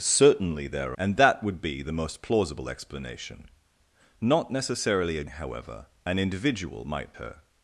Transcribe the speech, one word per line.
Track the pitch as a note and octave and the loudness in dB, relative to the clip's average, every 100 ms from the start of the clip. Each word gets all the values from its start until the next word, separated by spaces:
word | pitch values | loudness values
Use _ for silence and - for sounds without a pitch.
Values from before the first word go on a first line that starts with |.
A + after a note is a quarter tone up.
"Certainly | - - C#3 - F#2 D2+ C#2 | 2 8 8 8 0 -4 -6
there. | C#2+ C2+ B1+ | -6 -6 -2
And | G2 G2 | 0 6
that | C3+ - | 6 6
would | G#2+ E2+ | -2 -2
be | E2 C#2 | -4 -4
the | C#2+ | -4
most | D#2+ D#2+ - | -2 -4 -6
plausible | - A2+ E2+ D2+ B1+ | 0 2 2 -4 -8
explanation. | B1+ - C#2+ B1+ A#1+ - - - _ _ _ _ _ _ _ | -10 -10 -10 -10 -12 -14 -16 -20 _ _ _ _ _ _ _
Not | A2+ D#3 - | 2 2 2
necessarily | C3 B2+ B2 A2+ G2 E2+ D#2 | -4 -4 -2 2 2 2 -2
a | D2 | -6
however, | D2 C#2 A#1 A#1 A1 - _ F2 | -8 -10 -10 -12 -16 -18 _ -4
an | F#2+ | 0
individual | F#2+ F#2 C3+ A2 F2 - | 0 0 -2 -2 -8 -10
might | B1+ D2 - | -6 -8 -8
her. | - A1+ - _ _ | -12 -14 -14 _ _